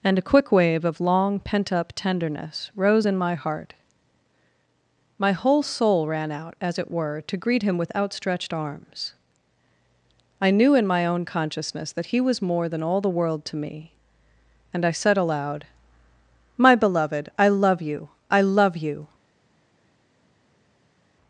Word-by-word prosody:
And 190 -1 +3
a 185 - -2
quick 280 -1 +5
wave 170 -4 +4
of 165 -2 -2
long 190 +3 +2
pent 200 0 -3
up 170 -2 -2
tenderness 165 -5 -4
rose 210 +2 +3
in 200 -2 +1
my 175 -1 -1
heart 155 0 -7 1.5
my 200 0 +3
whole 275 +10 +2
soul 205 - +1
ran 155 -1 -4
out, 160 +3 -10
as 175 -1 -3
it 180 - -5
were, 155 -3 -4
to - - -5
greet 240 +6 0
him 195 -3 0
with 170 -1 -4
outstretched 195 -3 -3
arms 155 -3 -8 1.3
I 190 0 +4
knew 235 +8 +6
in 235 -6 +4
my 175 -1 +1
own 175 0 -1
consciousness 155 -2 -5
that 170 0 -7
he 240 +7 0
was 255 -3 0
more 170 -3 -1
than 165 -1 -5
all 180 +5 0
the 200 - 0
world 165 -4 -2
to 155 - -7
me, 155 +2 -10 0.8
and 175 -1 -2
I 170 - +2
said 205 +5 +2
aloud: 150 -5 -2 0.9
"My 255 +1 +9
beloved, 160 -9 0
I 200 0 +6
love 195 -3 +3
you! 150 -2 -7 0.2
I 200 - +6
love 195 -2 +4
you!" 150 -1 -7
175 Hz, 155 wpm, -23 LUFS, 160-200 Hz, 1.5 s, My